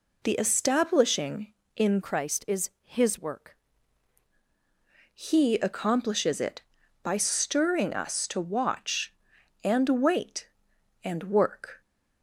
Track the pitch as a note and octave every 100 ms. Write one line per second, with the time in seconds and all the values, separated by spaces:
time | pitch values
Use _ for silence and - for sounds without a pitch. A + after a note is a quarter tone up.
0 | _ _ - - G#3+ - - C#4 E4+ E4
1 | A#3+ - C#3+ D3 G#3 _ _ - G#3+ G3+
2 | - E3+ D3 - - F#3+ - _ _ -
3 | A#3+ - D#3 C3 - _ _ _ _ _
4 | _ _ _ _ _ _ _ _ _ _
5 | _ - - D#4+ C4 A3+ F#3+ - G#3 B3
6 | A#3 G#3 E3+ C#3 - - _ _ _ _
7 | - G3+ - - - C#4+ E4 F4 - G2
8 | E2 - - F#3+ E3+ G#3 A#3 - - -
9 | - _ _ _ _ _ G3 B3 C4+ B3+
10 | C#4 F4 - - - _ _ _ _ _
11 | F#3+ E3+ F#3 G#3 F3 - - - _ _
12 | _ _